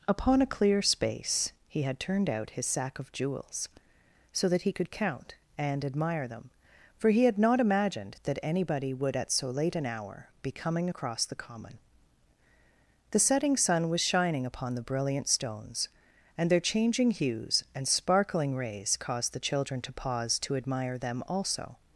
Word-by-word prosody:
Upon 260 +7 +4
a 270 - +4
clear 200 -3 +3
space 110 - +2
he 150 - -3
had 135 -1 -3
turned 195 +1 0
out 110 -1 -4
his 125 - -4
sack 130 +2 -2
of 135 - -11
jewels, 135 +1 -5 0.6
so 190 - +1
that 180 -1 +2
he 195 +2 0
could 180 -2 -4
count 200 -6 -4 0.2
and 140 -1 -2
admire 150 +1 -2
them, 120 +2 -14 0.5
for 220 - +4
he 235 +4 +6
had 240 -4 +4
not 230 +4 +5
imagined 195 - +1
that 140 -1 -3
anybody 155 -5 -1
would 135 0 -2
at 125 - -4
so 135 - +2
late 155 +7 -1
an 165 -4 -2
hour 110 -5 -8
be 135 - -6
coming 170 +2 -2
across 120 -10 -2
the - - -11
common. - - -14 1.3
The 215 - +3
setting 275 +5 +5
sun 170 -9 +4
was 170 +1 +1
shining 175 -8 +2
upon 125 0 -6
the 120 - -6
brilliant 135 +2 -2
stones, 110 +2 0 0.5
and 170 +1 0
their 175 -1 +6
changing 230 +6 +3
hues 135 - 0
and 135 -1 -5
sparkling 175 -4 +3
rays 110 -5 -1
caused 120 -2 -2
the - - -7
children 135 -1 -2
to 130 - -9
pause 120 -3 -1
to 140 - -2
admire 130 -1 -4
them 125 0 -5
also. 190 +2 -3
145 Hz, 170 wpm, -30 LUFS, 130-190 Hz, 1.3 s, he